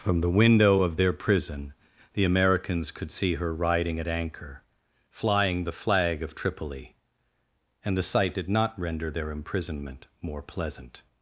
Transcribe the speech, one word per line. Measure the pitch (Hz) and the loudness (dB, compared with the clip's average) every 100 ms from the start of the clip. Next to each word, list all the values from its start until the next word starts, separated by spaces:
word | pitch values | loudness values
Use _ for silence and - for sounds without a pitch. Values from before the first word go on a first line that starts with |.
From | 107 87 | 2 0
the | 87 | 2
window | 92 113 110 107 98 | 4 6 8 6 6
of | 90 80 | 2 2
their | 92 | 0
prison, | - - 98 - 73 71 - _ _ _ | 0 2 2 0 -8 -10 -16 _ _ _
the | - | -2
Americans | 92 92 95 92 - 87 80 | 2 4 4 2 0 -4 -4
could | - 80 | -8 -8
see | - 95 | -2 -2
her | 78 85 | -2 -4
riding | 80 85 85 85 80 | -2 0 0 0 -4
at | 82 | -4
anchor, | 82 80 - 73 71 _ _ _ _ _ | -4 -4 -8 -16 -16 _ _ _ _ _
flying | - 113 101 98 90 85 | -4 0 2 2 0 -4
the | - | -4
flag | - 95 87 80 | 0 2 2 0
of | 76 | -6
Tripoli, | - 95 - 76 67 67 _ _ _ _ _ _ _ _ _ | -4 -6 -6 -10 -10 -14 _ _ _ _ _ _ _ _ _
and | 104 95 | -2 0
the | 87 | 2
sight | 117 95 | 2 0
did | 92 85 | -2 -2
not | 107 113 - | 0 0 -4
render | 85 80 80 | -6 -4 -4
their | 78 78 | -6 -6
imprisonment | 76 76 98 82 76 71 65 - _ | -8 -6 -6 -4 -8 -10 -14 -20 _
more | 85 73 | -10 -8
pleasant. | - - 80 - 64 - _ _ | -10 -6 -6 -8 -16 -20 _ _